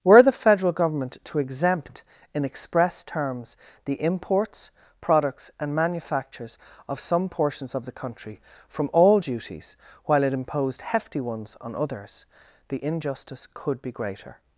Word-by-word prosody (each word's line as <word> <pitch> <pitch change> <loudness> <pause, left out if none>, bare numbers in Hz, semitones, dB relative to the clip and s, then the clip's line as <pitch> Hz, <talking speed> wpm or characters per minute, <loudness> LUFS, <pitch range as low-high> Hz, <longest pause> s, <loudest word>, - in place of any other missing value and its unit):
Were 215 +7 +13
the 270 - +7
Federal 205 -7 +5
Government 155 -6 -1
to - - -5
exempt 145 +5 -1 0.3
in 150 - -1
express 170 +6 +2
terms 130 -7 -5 0.3
the 140 0 -3
imports, 190 +5 0 0.3
products, 150 -5 +2
and 150 -1 -3
manufactures 145 -8 -3 0.3
of 140 -1 -4
some 175 +2 +1
portions 145 -6 -2
of 130 -3 -4
the 125 - -9
country 115 -4 -10 0.3
from 150 -2 -3
all 195 +5 +8
duties 130 - -4 0.3
while 145 -2 +4
it 135 -1 +2
imposed 130 0 -3
hefty 225 -9 -2
ones 110 -4 -6
on 115 0 -10
others, 130 -9 -5 0.4
the 135 -1 -5
injustice 145 -4 -4
could 140 -4 -4
be 130 - -7
greater. 100 -4 -8
145 Hz, 145 wpm, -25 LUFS, 130-170 Hz, 0.4 s, Were